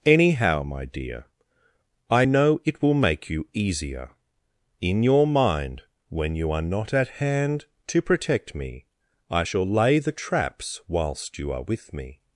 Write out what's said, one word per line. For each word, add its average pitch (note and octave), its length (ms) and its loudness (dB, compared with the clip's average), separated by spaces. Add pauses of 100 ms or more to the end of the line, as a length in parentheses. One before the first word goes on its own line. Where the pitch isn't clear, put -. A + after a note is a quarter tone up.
Anyhow, C#3+ 580 4
my C#2 220 -6
dear, B1 400 -10 (840)
I B2 160 4
know C#3 400 4
it - 180 -2
will C#3+ 120 4
make G2+ 360 0
you D#2 240 -4
easier D2 560 -4 (720)
in F#2+ 220 0
your C3+ 240 4
mind, E2+ 560 0 (260)
when D#2+ 280 -2
you D#2+ 160 -2
are D#2 100 -2
not G2 320 -4
at C3+ 140 0 (120)
hand C#3+ 460 -2 (220)
to E3+ 120 0
protect - 540 -2
me, C2 320 -10 (440)
I E2+ 140 0
shall F#2+ 240 0
lay A2+ 320 2
the D3 140 -2
traps - 760 -6
whilst D#2+ 500 -4
you C#2+ 160 -6
are C2 100 -6
with - 340 -8
me. C2 260 -12 (160)